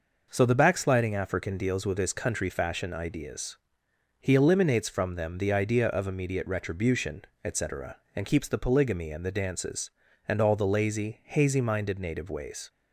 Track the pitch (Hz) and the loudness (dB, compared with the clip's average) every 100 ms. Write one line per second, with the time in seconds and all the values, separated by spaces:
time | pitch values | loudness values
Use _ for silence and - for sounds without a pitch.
0 | _ _ _ - 123 127 160 185 - 123 | _ _ _ 2 4 6 6 4 2 2
1 | 117 104 95 92 104 95 95 95 101 92 | 2 -2 -2 -2 -2 -2 -2 0 0 0
2 | 92 - 123 107 92 - 85 - 92 82 | -2 -2 -4 -2 -4 -2 -4 -4 -6 -6
3 | 85 78 71 58 - - _ _ _ _ | -6 -8 -10 -10 -12 -12 _ _ _ _
4 | _ _ - 135 143 190 175 113 - - | _ _ 2 6 6 6 4 2 0 -2
5 | 92 85 82 92 101 101 101 120 117 98 | -2 -2 -6 -2 0 2 2 2 2 0
6 | 98 92 92 92 - 92 - 85 117 123 | -4 -4 -4 -4 -2 -4 -6 0 2 2
7 | 76 76 - _ - - 76 69 64 - | -2 -8 -16 _ -6 -4 -6 -6 -10 -14
8 | _ - 101 143 - 117 127 131 135 90 | _ -8 0 0 0 -4 2 2 2 -2
9 | 80 76 90 98 95 85 - - - _ | -6 -6 -4 -4 -4 -6 -8 -8 -12 _
10 | _ _ - 107 107 104 98 104 107 107 | _ _ -4 2 4 4 2 2 0 -2
11 | 104 - _ 156 143 135 120 107 101 95 | -6 -8 _ 2 2 2 2 0 -2 -4
12 | 90 76 80 76 65 - - _ _ | -4 -6 -6 -8 -8 -12 -16 _ _